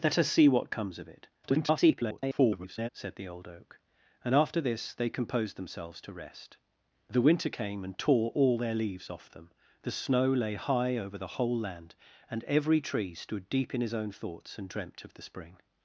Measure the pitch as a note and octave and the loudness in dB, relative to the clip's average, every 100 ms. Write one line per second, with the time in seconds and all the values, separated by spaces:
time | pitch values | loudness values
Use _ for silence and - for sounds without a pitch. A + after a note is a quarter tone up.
0 | D#3 F3 D#3 - D3 B2+ - - G#2 F2 | 2 2 2 8 8 6 0 -6 -6 -6
1 | E2+ E2 - _ - C#3 D#3 D#3 E3+ - | -12 -16 -20 _ 0 0 2 6 6 6
2 | A2+ - C3+ - A#2+ F#2+ F#2 - A#2 - | -4 -2 -4 4 4 4 -6 -6 -8 -6
3 | F#2+ - F#2+ F2+ F2+ F2 - - _ _ | -10 -8 -10 -10 -12 -16 -20 -20 _ _
4 | _ _ B2 C3+ D3+ F3 C3+ A2+ - - | _ _ 2 4 4 0 0 -2 -6 -4
5 | A#2+ B2+ A#2 A#2+ G#2+ - F2+ - E2+ - | -4 -2 -2 -2 -2 -6 -10 -8 -10 -12
6 | - F2+ D2+ - - - _ _ _ _ | -14 -12 -14 -16 -20 -20 _ _ _ _
7 | _ B2 B2+ E3+ D3+ - G#2 G2+ F#2+ F#2+ | _ 4 6 4 0 -4 -6 -6 -8 -2
8 | - B2 A2+ - C3+ A#2 A#2 A2+ A2 F#2 | 4 4 4 2 2 4 0 -2 -2 -6
9 | - E2+ - E2+ E2+ _ _ _ - - | -10 -12 -12 -18 -20 _ _ _ -8 -6
10 | - B2+ C3 C3 A2 G#2 - B2+ B2+ B2 | 0 2 4 2 0 -4 0 0 2 -2
11 | G2+ F#2 F#2 - A#2+ A#2+ G#2+ F2 E2 - | -4 -6 -8 -2 0 0 -4 -8 -16 -20
12 | - - _ A2 - C#3+ D3 D#3+ D3 B2+ | -20 -20 _ -8 0 0 4 2 2 -4
13 | F#2+ F2 - G#2 F#2 C3+ B2+ B2+ A#2 A2+ | -4 -8 -8 -8 -2 -2 0 -2 -2 -2
14 | G#2+ - G2 E2+ - - F#2+ G#2+ F2+ - | -4 -6 -8 -8 -12 -12 -8 -6 -8 -12
15 | G2 - - - E2+ F#2 _ _ | -18 -16 -14 -14 -14 -18 _ _